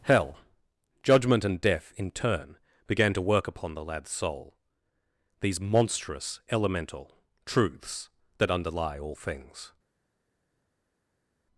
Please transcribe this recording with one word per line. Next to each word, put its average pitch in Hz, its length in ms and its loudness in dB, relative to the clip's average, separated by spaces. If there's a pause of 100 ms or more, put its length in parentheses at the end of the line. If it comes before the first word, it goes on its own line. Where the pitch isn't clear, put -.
Hell, 90 340 2 (640)
Judgment 123 420 6
and 95 160 0
Death 90 340 2
in 95 160 -6
turn 76 460 -4 (300)
began 104 260 4
to 98 80 0
work 95 260 2
upon 82 280 -8
the 78 80 -8
lad's 78 280 -8
soul 71 440 -6 (880)
these 98 180 -2
monstrous 104 800 0 (120)
elemental 92 600 -2 (340)
Truths - 640 -2 (280)
that 101 140 0
underlie 82 480 -4
all 76 160 -10
things. - 580 -12 (1800)